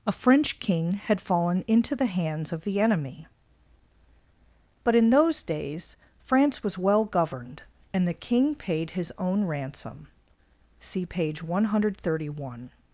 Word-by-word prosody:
a - - +3
French 260 +8 +4
king 180 -1 -1
had 210 -3 +1
fallen 175 0 0
into 230 +5 +3
the 270 -2 +1
hands 160 -6 -3
of 165 -1 -6
the 200 0 -1
enemy, 160 - 0 1.6
but 235 -1 +3
in 230 -1 +6
those 305 +4 +4
days 155 0 -7 0.2
France 270 0 +2
was 190 -3 -3
well 200 +4 +3
governed, 155 - -3 0.3
and 185 -2 +1
the 170 - -2
king 250 - +1
paid 165 - -4
his 175 -1 -5
own 195 +2 0
ransom 140 -5 -7 0.7
(see 185 - -4
page 165 -2 -4
one 180 +6 0
hundred 210 -2 0
thirty 155 -3 -4
one). 125 -3 -11
185 Hz, 150 wpm, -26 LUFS, 160-220 Hz, 1.6 s, in